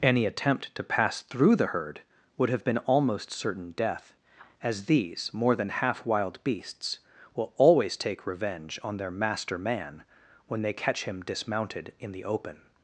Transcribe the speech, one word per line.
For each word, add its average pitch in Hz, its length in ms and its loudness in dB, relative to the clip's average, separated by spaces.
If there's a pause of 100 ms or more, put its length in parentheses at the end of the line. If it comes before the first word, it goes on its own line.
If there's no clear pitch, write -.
Any 123 240 4
attempt - 500 -2
to - 80 -6
pass - 380 0
through 151 360 4
the 101 100 2
herd 78 360 -6 (360)
would 127 120 2
have 120 140 -2
been 117 140 0
almost 127 520 2
certain 92 420 -6
death, 101 420 -4 (480)
as 104 240 -4
these 107 480 2
more 117 220 4
than 101 140 -2
half - 360 -2
wild 104 360 0
beasts - 580 -6 (360)
will 113 220 -4
always 135 380 8
take - 300 -4
revenge 90 560 -6
on 104 160 -4
their 95 120 -4
master 98 480 -2
man 87 460 -4 (440)
when 110 140 -2
they 107 100 0
catch - 320 -2
him 92 180 -6
dismounted 101 800 -6
in 104 120 -10
the 92 120 -12
open. 98 380 -4 (220)